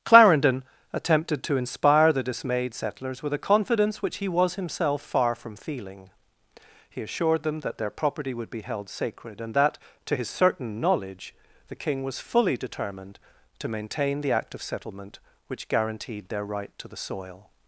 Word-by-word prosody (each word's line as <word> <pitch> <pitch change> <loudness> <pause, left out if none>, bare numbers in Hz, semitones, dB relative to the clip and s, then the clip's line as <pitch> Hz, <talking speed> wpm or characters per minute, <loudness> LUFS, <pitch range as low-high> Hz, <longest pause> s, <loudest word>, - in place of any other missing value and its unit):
Clarendon 150 - +9 0.3
attempted 155 -3 +1
to 140 - +1
inspire 145 +5 +5
the 135 -4 -1
dismayed 125 0 -2
settlers 130 +3 -6
with 145 -1 -2
a - - +1
confidence 210 +3 +3
which - - -2
he 200 - -3
was 180 -1 +2
himself 165 -6 -1
far 120 -4 +1
from 115 -3 -12
feeling. 100 -8 -9 0.8
He - - -8
assured 160 +7 0
them 155 0 -2
that - - -5
their 105 -2 -3
property 145 -3 -2
would 120 -2 -7
be 115 - -7
held 100 -2 -6
sacred, 115 0 -7
and 115 -1 -7
that, 140 +1 +4 0.3
to 150 - +1
his 125 -4 -4
certain 125 - +1
knowledge, 95 -4 -1 0.3
the - - -10
King 140 -3 -3
was 135 -1 -4
fully 235 - +2
determined 100 -5 -7 0.4
to - - -4
maintain 140 +7 -2
the 140 -3 0
act - - -1
of - - -9
settlement 100 +1 -8 0.3
which - - -8
guaranteed 110 -2 -2
their 105 -1 -3
right 100 -1 -6
to - - -9
the - - -15
soil. 95 +1 -8
130 Hz, 175 wpm, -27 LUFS, 110-155 Hz, 0.8 s, Clarendon